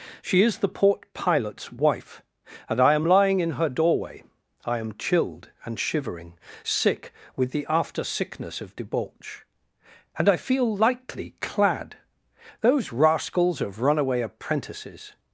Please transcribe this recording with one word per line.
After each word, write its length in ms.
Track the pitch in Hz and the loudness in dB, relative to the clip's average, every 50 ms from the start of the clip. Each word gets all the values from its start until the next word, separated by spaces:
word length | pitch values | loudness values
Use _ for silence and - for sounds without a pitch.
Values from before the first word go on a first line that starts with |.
| - - - - | -18 -20 -20 -14
She 200 | - - - 180 | -4 2 4 4
is 180 | 214 233 196 - | 4 4 2 0
the 80 | - | -4
port 440 | 185 - - - 196 202 - - _ _ | -4 0 4 4 4 4 2 -6 _ _
pilot's 580 | - - 185 170 143 110 107 - - - - | -4 0 2 2 2 0 -2 -8 -10 -16 -14
wife 500 | 127 123 143 151 120 90 - - - - _ _ _ _ _ - - - - | -4 0 2 2 2 0 -8 -18 -20 -20 _ _ _ _ _ -20 -20 -20 -4
and 120 | - 120 120 | -2 2 4
I 140 | 127 143 151 | 6 4 4
am 140 | 151 156 | 4 4
lying 340 | 165 180 196 202 196 196 190 | 4 6 6 6 4 2 0
in 120 | 170 170 | 0 -2
her 160 | 143 123 165 147 | 0 -2 -2 -2
doorway. 560 | 127 160 160 170 160 120 92 76 73 71 - _ _ _ _ _ _ _ _ | 0 0 2 2 2 0 -2 -8 -12 -18 -20 _ _ _ _ _ _ _ _
I 140 | 120 120 117 | -4 -4 -2
am 180 | 110 110 107 - | -4 -6 -8 -8
chilled 520 | - - 180 175 135 92 82 117 107 - _ _ - | -2 0 2 2 2 0 -6 -12 -18 -20 _ _ -10
and 140 | 117 113 104 | -8 -6 -6
shivering, 600 | - - - 151 135 120 90 85 85 85 87 _ _ - - - | -4 -2 -2 -4 -4 -4 -8 -8 -12 -16 -18 _ _ -20 -20 -12
sick 500 | - - - - - 208 151 - - - _ - - - _ | -8 -6 -4 0 0 0 -2 -2 -10 -20 _ -20 -20 -12 _
with 160 | - 131 127 | -2 -2 0
the 140 | - 147 143 - | -2 -6 -4 0
after 360 | 156 165 151 - _ - 135 | 0 0 0 -2 _ -6 -6
sickness 560 | - - - - - - - 104 85 - - | -4 -4 -6 -6 -6 -6 -10 -10 -10 -8 -10
of 160 | 107 92 _ | -12 -10 _
debauch. 680 | - 110 101 - 123 104 - _ _ - - - - - _ _ _ _ _ _ _ _ - - - _ _ _ - | -10 -8 -4 -2 -2 -2 -4 _ _ -16 -16 -16 -16 -20 _ _ _ _ _ _ _ _ -20 -20 -20 _ _ _ 2
And 100 | 170 196 | 4 4
I 80 | 180 | 4
feel 400 | 160 - - 254 269 254 226 214 | 2 0 -2 0 2 2 0 2
lightly 580 | 190 214 240 254 254 _ - - - 87 87 _ _ | 2 2 2 2 -2 _ -12 -10 -10 -10 -10 _ _
clad. 560 | - - - - 202 185 151 110 - - - - _ _ _ _ _ _ _ _ - - - _ | -12 -6 0 2 2 2 2 -2 -6 -12 -14 -20 _ _ _ _ _ _ _ _ -20 -20 -8 _
Those 320 | - 233 294 285 180 - | 2 4 4 4 -2 -4
rascals 680 | 123 120 151 156 160 143 - - - 180 175 180 170 - | 2 4 4 4 4 2 -4 -2 0 2 2 2 2 -2
of 200 | 123 101 95 107 | -4 -6 -4 0
runaway 400 | 120 143 151 156 139 131 127 123 | 2 2 2 2 2 0 0 -2
apprentices! 920 | 120 104 _ _ - - 160 143 - - 104 - - 104 87 85 - - - _ _ _ | -2 -4 _ _ -4 -2 -2 -2 -2 -6 -12 -12 -12 -14 -16 -16 -18 -20 -20 _ _ _